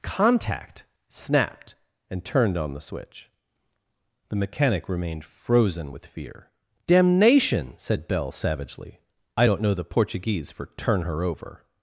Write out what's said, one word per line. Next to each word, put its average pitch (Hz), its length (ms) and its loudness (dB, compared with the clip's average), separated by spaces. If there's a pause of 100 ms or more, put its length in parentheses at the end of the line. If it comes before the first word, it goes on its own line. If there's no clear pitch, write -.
"Contact!" - 840 -2 (240)
snapped, - 640 -2 (340)
and 92 140 -6
turned 107 340 2
on 76 160 -2
the 71 80 -10
switch. - 480 -14 (1000)
The 107 60 -4
mechanic 101 520 0
remained 85 380 -4
frozen 87 680 0
with 67 140 -14
fear. - 460 -14 (360)
"Damnation!" 180 880 4
said - 320 -4
Bell 76 240 -2
savagely. - 680 -6 (360)
"I 120 100 4
don't 107 180 2
know 104 120 2
the 87 100 -2
Portuguese 95 680 -2
for - 160 -10
'Turn 101 340 -2
her 80 220 -2
over'!" - 420 -8 (160)